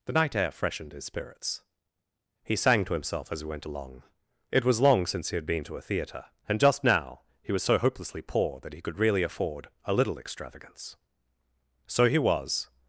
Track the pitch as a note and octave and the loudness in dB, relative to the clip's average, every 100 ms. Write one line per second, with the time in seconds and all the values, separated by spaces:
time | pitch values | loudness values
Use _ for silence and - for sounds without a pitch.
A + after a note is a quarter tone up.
0 | - C#3+ D#3+ A2 E2+ - F2+ - D#2 C#2+ | 0 0 2 0 -2 0 -4 -4 -10 -12
1 | - F2 C#2+ - - - _ _ _ _ | -8 -8 -8 -8 -8 -8 _ _ _ _
2 | _ _ _ _ - A2 C3 A#2 F#2 E2 | _ _ _ _ -4 2 4 4 4 -2
3 | D2 D#2+ - D#2+ D#2 D2+ D#2 C#2+ C2+ C2 | -2 -6 -6 -6 -6 -6 -6 -8 -8 -14
4 | _ _ _ _ _ C3 B2 A2+ C#3 A2 | _ _ _ _ _ 2 2 4 6 6
5 | F2+ F2+ - F2 D#2 E2+ D2 D2+ - F#2+ | 2 -4 -4 -4 -2 -4 -4 -10 -4 -4
6 | D2 C2+ - _ - G#2+ C#3 - B2+ F2 | -4 -10 -16 _ -4 4 4 4 2 2
7 | C2+ B1+ _ _ - G2 - G#2 - - | 0 -16 _ _ -2 -2 2 2 2 -2
8 | F2+ E2 - A2+ E2+ C2+ D#2 D#2 E2+ E2 | -10 -10 -2 0 0 -4 -12 -8 -8 0
9 | A2 G2 E2+ - F2+ D2 - _ - G2+ | 2 2 0 -2 -4 -4 -14 _ 0 2
10 | A#2+ C#2 - - C#2 - - - - - | 2 -2 -10 -12 -12 -14 -20 -16 -18 -18
11 | _ _ _ _ _ _ _ _ - - | _ _ _ _ _ _ _ _ -4 2
12 | B2 D3+ A#2 D#2 C2+ - - _ | 4 4 4 2 0 -8 -8 _